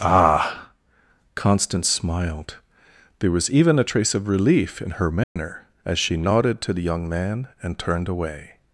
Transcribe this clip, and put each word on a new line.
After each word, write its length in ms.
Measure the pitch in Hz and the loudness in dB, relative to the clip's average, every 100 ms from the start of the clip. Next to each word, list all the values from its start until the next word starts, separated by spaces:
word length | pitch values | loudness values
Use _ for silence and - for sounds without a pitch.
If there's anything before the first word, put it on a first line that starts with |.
'Ah!' 680 | 85 92 82 76 - - - _ _ _ _ _ _ | 4 6 6 4 0 -6 -18 _ _ _ _ _ _
Constance 520 | - 101 98 - 92 - | -2 2 2 0 -2 -2
smiled; 680 | - 85 85 87 78 76 - _ _ _ _ _ _ | -2 -2 -2 -4 -6 -12 -18 _ _ _ _ _ _
there 100 | 95 | 0
was 220 | 87 85 | 2 2
even 260 | 139 165 151 | 4 4 4
a 60 | |
trace 320 | 120 120 107 | 2 0 0
of 120 | 107 101 | -2 0
relief 540 | 98 107 170 80 - | 2 4 2 0 -6
in 100 | - | -10
her 200 | 82 85 | -2 -2
manner 560 | 82 - 87 80 - _ _ | 0 -4 -6 -10 -12 _ _
as 140 | - 85 | -4 -2
she 180 | - 82 | -2 0
nodded 420 | 87 110 120 110 | 2 2 2 -2
to 140 | - | -4
the 80 | 90 | -2
young 260 | 85 82 82 | -2 -4 -4
man 400 | 85 95 113 131 _ | -4 -4 -6 -10 _
and 160 | 87 85 | -8 -6
turned 320 | - 87 90 | -2 -2 -2
away. 520 | 90 80 73 73 _ _ | -4 -6 -8 -18 _ _